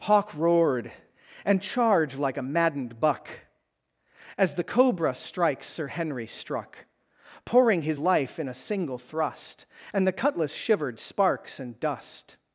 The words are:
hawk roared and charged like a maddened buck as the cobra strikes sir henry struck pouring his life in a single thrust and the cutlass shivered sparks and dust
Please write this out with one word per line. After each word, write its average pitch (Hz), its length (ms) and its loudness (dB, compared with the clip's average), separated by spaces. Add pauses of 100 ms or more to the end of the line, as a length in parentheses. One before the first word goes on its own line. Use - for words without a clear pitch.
hawk 202 340 2
roared 156 560 2 (540)
and 196 160 2
charged 180 560 2
like 139 200 -2
a 139 40 -4
maddened 139 600 0
buck 151 300 0 (1080)
as 170 180 2
the 165 80 -2
cobra 185 500 2
strikes - 540 -2
sir 151 200 -6
henry 139 400 -4
struck - 580 -10 (580)
pouring 233 380 4
his 147 200 -2
life 151 400 0
in 147 100 -4
a 127 60 -8
single 165 440 -4
thrust - 680 -8 (280)
and 190 120 4
the 185 60 2
cutlass 175 420 0
shivered 147 460 0
sparks - 600 0
and 123 200 -10
dust - 560 -6 (200)